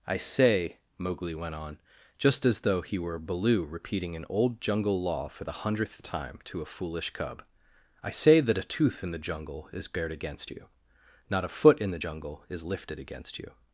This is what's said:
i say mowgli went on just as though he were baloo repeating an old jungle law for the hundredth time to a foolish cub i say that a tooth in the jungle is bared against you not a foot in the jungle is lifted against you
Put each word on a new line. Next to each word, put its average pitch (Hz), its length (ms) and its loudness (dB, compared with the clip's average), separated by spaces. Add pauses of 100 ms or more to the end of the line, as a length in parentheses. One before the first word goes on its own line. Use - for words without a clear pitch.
i 95 100 -2
say 101 600 4 (200)
mowgli 87 380 -4
went 80 200 -6
on 78 240 -8 (380)
just - 280 2
as 120 160 4
though 95 200 2
he 98 160 -4
were 85 220 -4
baloo 90 460 2
repeating 85 500 -6
an 80 140 -8
old 117 320 0
jungle 104 400 0
law 78 280 -2
for - 160 -12
the - 60 -4
hundredth - 520 -4
time 71 420 -6
to 85 160 -6
a 76 40 -4
foolish 85 460 -6
cub - 320 -8 (600)
i 113 80 -6
say 156 300 8
that 113 160 2
a 92 60 -4
tooth - 400 0
in 90 80 -4
the 82 80 -6
jungle 76 520 -8
is - 160 -8
bared 82 240 -4
against - 400 -8
you - 180 -14 (600)
not 95 160 0
a 92 40 -6
foot - 300 8
in 101 120 -2
the 85 80 -6
jungle 78 520 -8
is 85 140 -6
lifted 80 360 -6
against - 400 -12
you - 120 -12 (240)